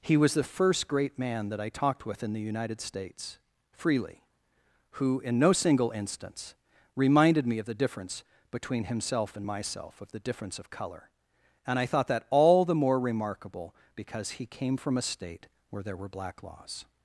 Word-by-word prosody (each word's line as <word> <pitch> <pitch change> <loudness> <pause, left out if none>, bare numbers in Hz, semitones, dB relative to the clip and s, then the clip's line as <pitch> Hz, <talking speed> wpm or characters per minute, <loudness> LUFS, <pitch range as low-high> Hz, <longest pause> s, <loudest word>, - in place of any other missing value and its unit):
He 155 - +4
was 150 -1 +6
the 150 - +2
first 185 +5 +2
great 140 -2 -1
man 115 -5 -3
that 105 0 -5
I 105 - -5
talked 140 +3 -1
with 105 +1 -7
in 110 -3 -4
the 110 - -5
United 110 +1 -5
States 95 -2 -9 0.3
freely, - - -1 0.7
who 130 -1 0
in 120 -2 -2
no 165 +9 +7
single 140 -10 +4
instance 100 -2 -8 0.4
reminded 150 +3 +6
me 115 -2 0
of 110 - -8
the 115 - -6
difference 105 -7 -4 0.3
between 120 -4 -4
himself 110 -3 -3
and 100 0 -9
myself, 105 0 -7
of - - -15
the - - -10
difference - - -7
of - - -18
color, - - -11 0.6
and 125 0 0
I 125 - +1
thought 130 +1 +1
that 115 - -1
all 165 +6 +8
the 175 -1 +1
more 130 -4 +3
remarkable 110 -5 -5 0.2
because - - -7
he 125 - -9
came 130 +3 -3
from 130 -2 -1
a - - -1
State 90 -7 -6 0.2
where 100 0 -9
there 100 -4 -8
were 100 0 -11
black 95 -1 -10
laws." - - -12
120 Hz, 185 wpm, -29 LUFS, 105-140 Hz, 0.7 s, all